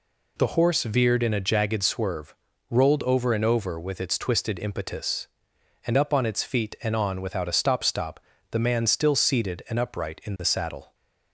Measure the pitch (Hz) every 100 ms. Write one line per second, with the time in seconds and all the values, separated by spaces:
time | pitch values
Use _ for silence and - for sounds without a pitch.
0 | _ _ _ - 127 - 170 165 117 113
1 | 123 120 117 107 95 107 104 107 - -
2 | 104 82 76 _ _ _ _ 120 135 147
3 | 123 127 123 110 110 117 98 82 90 95
4 | 123 - - 117 - 98 107 101 - 85
5 | - - - _ _ _ _ _ - 123
6 | 147 139 120 101 - 127 107 - 113 113
7 | 101 92 92 98 87 - - 127 - -
8 | 82 - _ _ _ 117 117 120 117 -
9 | 151 139 - 127 101 85 - 113 123 98
10 | 80 80 - 101 85 - 82 76 - _
11 | _ _ _